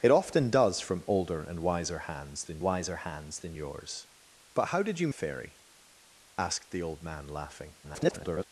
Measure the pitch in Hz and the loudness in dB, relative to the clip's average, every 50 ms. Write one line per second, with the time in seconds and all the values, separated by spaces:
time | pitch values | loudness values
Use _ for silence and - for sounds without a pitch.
0 | - 120 139 180 190 - - 165 135 120 110 131 123 101 90 - - - 95 87 | 10 10 8 8 6 4 2 4 4 6 6 6 6 6 4 0 -2 -2 -4 -4
1 | - - 104 95 90 82 85 78 76 76 87 85 80 90 87 87 82 80 87 78 | 0 2 2 2 2 2 -2 -4 -4 -6 -6 0 2 2 2 2 0 -2 -4 -6
2 | - - 82 69 71 69 71 - - - 82 78 87 92 92 92 87 90 87 82 | -6 -6 -8 -8 -10 -10 -10 -10 -8 -8 -6 0 2 2 2 2 -2 -4 -6 -6
3 | - 87 78 76 76 76 - - - 85 82 78 76 69 - - - - - - | -6 -8 -8 -8 -10 -10 -12 -10 -10 -10 -8 -8 -8 -8 -8 -10 -10 -10 -12 -12
4 | - - - - - - - - - - - - 110 - - 180 202 220 196 165 | -14 -16 -20 -20 -20 -20 -20 -20 -20 -2 0 0 0 2 2 0 0 0 0 0
5 | 175 151 - - - 76 69 64 - 80 - - - - - - - - - - | 0 -2 0 -2 -4 -4 -4 -6 -10 -12 -16 -20 -20 -20 -20 -20 -20 -20 -20 -20
6 | - - - - - - - - 90 87 - - - - - 90 85 82 78 76 | -20 -20 -20 -20 -20 -10 -4 -4 -2 -2 -2 -6 -6 -6 -6 -4 -4 -4 -6 -6
7 | 82 82 80 76 71 71 73 73 73 76 - - 73 76 - - - 73 73 - | -8 -10 -10 -10 -10 -8 -8 -8 -8 -10 -12 -14 -16 -16 -16 -20 -16 -14 -6 0
8 | - 175 - - - 90 82 - - - | 0 0 0 0 -4 -4 -4 -4 -4 -6